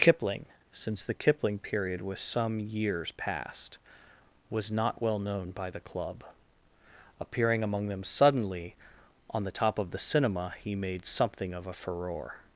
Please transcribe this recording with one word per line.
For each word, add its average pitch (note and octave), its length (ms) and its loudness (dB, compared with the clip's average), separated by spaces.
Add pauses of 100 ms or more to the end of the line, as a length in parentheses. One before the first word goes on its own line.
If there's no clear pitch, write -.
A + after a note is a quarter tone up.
Kipling, A2 440 6 (260)
since - 320 -2
the A2+ 100 -2
Kipling G#2 460 2
period F#2 420 -2
was F#2+ 180 -6
some A2+ 400 0
years G#2 580 -2
past, - 600 -6 (720)
was G#2+ 220 -2
not A2 280 0
well A2 200 0
known G2+ 320 -4
by F#2 180 -6
the F2+ 100 -10
Club; - 440 -8 (960)
appearing A#2 420 2
among G#2 260 0
them G2 160 -4
suddenly, G2 720 2 (560)
on G#2+ 140 -2
the F#2+ 80 -2
top A2 260 2
of F#2 140 0
the - 80 -4
Cinema, F#2+ 540 2 (100)
he G#2 100 -2
made F#2+ 320 -4
something G2+ 480 0
of F2+ 140 -6
a F#2 60 -8
furore. F2 680 -4 (140)